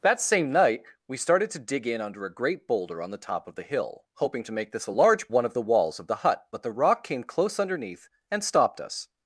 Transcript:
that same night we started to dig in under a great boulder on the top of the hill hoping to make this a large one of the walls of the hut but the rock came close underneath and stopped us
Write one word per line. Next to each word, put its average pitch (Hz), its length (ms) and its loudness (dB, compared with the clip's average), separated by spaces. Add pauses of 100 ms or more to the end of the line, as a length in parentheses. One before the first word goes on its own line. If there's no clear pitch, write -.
that 226 180 4
same 165 320 2
night 139 320 4 (240)
we 131 80 -8
started 185 360 2
to 165 80 -12
dig 127 260 -6
in 117 160 -2
under 104 240 -8
a 95 80 -8
great 139 340 -4
boulder 85 360 -2
on 92 80 -8
the 101 80 -10
top - 280 -6
of 87 60 -18
the - 80 -12
hill - 440 -6 (100)
hoping 131 300 -2
to - 60 -12
make 107 200 -4
this - 160 -8
a 107 40 -6
large 190 400 4
one 120 140 4
of 117 80 -2
the 123 100 0
walls 101 360 2
of 85 80 -14
the 107 100 -2
hut - 360 0
but 110 100 -12
the 120 80 -4
rock 151 320 2
came 127 220 -6
close 208 340 -2
underneath 160 500 -4 (220)
and 208 140 -2
stopped - 360 2
us - 280 -12 (180)